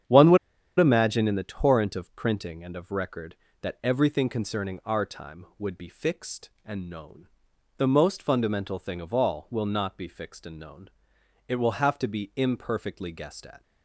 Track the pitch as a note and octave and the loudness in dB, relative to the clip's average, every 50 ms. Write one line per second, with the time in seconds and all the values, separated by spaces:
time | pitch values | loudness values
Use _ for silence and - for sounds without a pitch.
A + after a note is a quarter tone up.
0 | _ _ A#2+ C3+ D3+ E3 F3 F#3 _ _ _ _ _ _ _ F3+ F3+ D3 B2 A2+ | _ _ 8 10 10 10 8 6 _ _ _ _ _ _ _ 4 6 6 6 6
1 | A2+ A2 A2 A#2 A2 G#2+ G2+ G2 F#2 - - - - C#3+ C3 A2+ G#2+ F#2+ - F#2 | 4 2 2 2 2 2 0 -2 -4 -8 -6 0 2 4 4 4 2 0 -4 -8
2 | F2 _ _ - - A#2 G#2+ G2 - F2 E2 E2 E2+ F2+ F2 F2+ F2 _ G2+ G2 | -10 _ _ -4 -2 -2 -2 -2 -6 -12 -12 -12 -12 -12 -12 -12 -10 _ -6 -6
3 | F#2 - - E2+ D#2+ E2 - _ _ _ _ _ - F#2 - _ - A#2+ C3 C3 | -6 -6 -8 -12 -12 -14 -16 _ _ _ _ _ -10 -10 -8 _ -2 -2 2 2
4 | D3 D3 - D3 C3 B2 - A#2+ G#2 - - G#2+ G2 F#2+ F#2 F2+ _ G#2+ A2 G#2+ | 2 2 2 0 -2 -2 -2 -4 -6 -4 -6 -6 -6 -6 -8 -10 _ -4 -2 -2
5 | G2+ _ - - D2 C#2+ D#2 E2+ F2 _ _ _ G#2 G2 F2+ - F2+ E2 _ _ | -2 _ -8 -16 -16 -16 -16 -18 -20 _ _ _ -8 -8 -8 -8 -16 -16 _ _
6 | - D#3+ - _ - - - - - - _ _ _ - G#2 G2 F2+ F2 E2+ D#2+ | -6 -6 -6 _ -14 -16 -16 -16 -16 -20 _ _ _ -12 -10 -10 -10 -10 -12 -14
7 | D#2 - - - F2 _ _ _ _ _ _ _ _ _ _ _ C3+ C3 C3+ C#3+ | -16 -18 -20 -20 -20 _ _ _ _ _ _ _ _ _ _ _ 0 2 4 4
8 | D#3+ F#3+ - - - - C3+ B2 A#2 G#2+ G#2+ G2+ G2+ - G2 F#2 _ - F2+ F2 | 4 2 0 -4 -2 0 0 2 2 0 -2 -4 -4 -6 -8 -8 _ -8 -8 -8
9 | E2+ E2 A2+ B2+ B2+ G2+ D#2 D2 - _ A#2+ A2+ G#2+ G#2 G#2 G#2 G2 F#2+ _ - | -8 -4 -2 0 0 0 -2 -6 -10 _ -6 -4 -2 -2 -2 -2 -4 -4 _ -10
10 | F#2 E2 _ - E2 - - - - E2+ D#2+ D#2 D#2 D2+ C#2+ D2+ G2 - _ _ | -14 -12 _ -14 -16 -14 -14 -16 -16 -16 -14 -14 -16 -16 -18 -20 -20 -20 _ _
11 | _ _ _ _ _ _ _ _ _ - B2+ B2 A#2+ A#2 G#2+ - C#3+ C#3+ C#3+ - | _ _ _ _ _ _ _ _ _ -8 -4 -2 -2 -2 0 2 0 0 2 0
12 | - A2 G#2 G#2+ G2+ - _ C3+ C3 B2+ B2 - - - A2+ G#2+ - G2+ - _ | -6 -4 -4 -6 -8 -6 _ -2 -2 -2 -2 -4 -4 -6 -6 -4 -6 -8 -10 _
13 | G2 F2 E2 D#2 D#2 D2 - - - C#2+ - C#2 _ _ _ _ | -10 -10 -10 -12 -14 -14 -14 -18 -20 -20 -20 -20 _ _ _ _